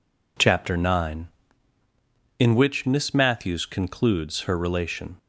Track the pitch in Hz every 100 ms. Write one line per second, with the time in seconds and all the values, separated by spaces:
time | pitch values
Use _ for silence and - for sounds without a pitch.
0 | _ _ _ - - 90 - 87 87 90
1 | 80 78 87 _ _ _ _ _ _ _
2 | _ _ _ _ 120 113 139 - 131 139
3 | - 139 131 117 95 85 - - 90 -
4 | 120 92 78 - - 87 87 87 85 -
5 | 80 90